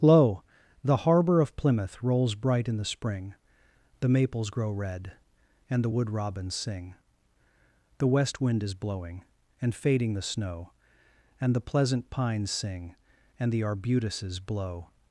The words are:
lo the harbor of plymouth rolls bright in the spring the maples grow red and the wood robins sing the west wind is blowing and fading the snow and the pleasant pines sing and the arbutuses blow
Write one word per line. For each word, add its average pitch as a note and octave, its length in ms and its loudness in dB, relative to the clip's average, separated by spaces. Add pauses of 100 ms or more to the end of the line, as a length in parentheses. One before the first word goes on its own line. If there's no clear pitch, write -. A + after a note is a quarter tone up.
lo D3+ 380 8 (420)
the C3 140 4
harbor E3+ 420 4
of D3 160 0
plymouth A2+ 460 0
rolls B2 320 2
bright A#2+ 340 0
in A#2 100 -2
the G#2 80 -4
spring G2+ 500 -6 (640)
the B2+ 100 0
maples B2+ 400 2
grow A2 240 -4
red F#2+ 400 -6 (580)
and B2 140 2
the A#2 60 0
wood A2+ 240 0
robins G2 420 -6
sing F2+ 400 -8 (1040)
the C#3 100 2
west C3+ 320 2
wind A#2+ 220 2
is G2+ 140 -4
blowing F#2 480 -8 (360)
and B2 140 -2
fading B2 400 0
the G2+ 80 -4
snow F2 500 -6 (680)
and B2+ 140 0
the A#2+ 100 -4
pleasant C3 460 0
pines A2+ 400 -2
sing F2 440 -8 (440)
and A#2+ 120 0
the A2+ 120 0
arbutuses G#2 760 -2
blow F#2 520 -8 (200)